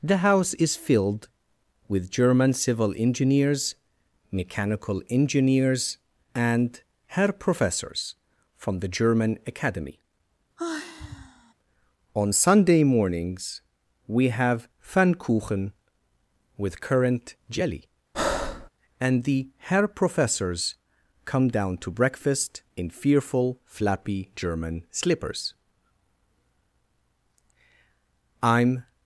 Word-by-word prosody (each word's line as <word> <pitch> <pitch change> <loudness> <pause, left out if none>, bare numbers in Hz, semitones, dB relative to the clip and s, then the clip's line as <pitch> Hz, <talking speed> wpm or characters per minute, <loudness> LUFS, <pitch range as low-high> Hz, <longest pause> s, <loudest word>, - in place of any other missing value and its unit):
The 195 - +3
house 190 -1 +4
is 165 -3 +1
filled 100 0 +1 0.6
with 95 -2 -2
German 125 +4 +4
civil 115 -6 0
engineers, 135 +4 +2 0.6
mechanical 100 +1 -4
engineers, 130 -1 +2 0.4
and 120 0 0 0.3
Herr 200 +2 +1
Professors 185 -3 -2 0.4
from 95 -2 -5
the 95 - -4
German 110 +3 +1
academy. - - -5 2.1
On 100 -1 0
Sunday 180 - +7
mornings 90 -8 0 0.4
we 125 +5 +2
have 120 -1 0
Pfannkuchen 115 - +1 0.9
with 95 -5 -6
currant 125 -2 0
jelly, - - -3 1.1
and 130 -1 +1
the 135 -2 0
Herr 195 +3 +2
Professors 135 - 0 0.5
come 130 -1 +2
down 100 -5 -2
to - - -9
breakfast 135 +2 0
in 90 -2 -6
fearful 130 - +1
flappy 95 -1 -3
German 85 -1 -6
slippers. - - -2 2.9
I'm 120 +2 +3
120 Hz, 85 wpm, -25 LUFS, 100-135 Hz, 2.9 s, Sunday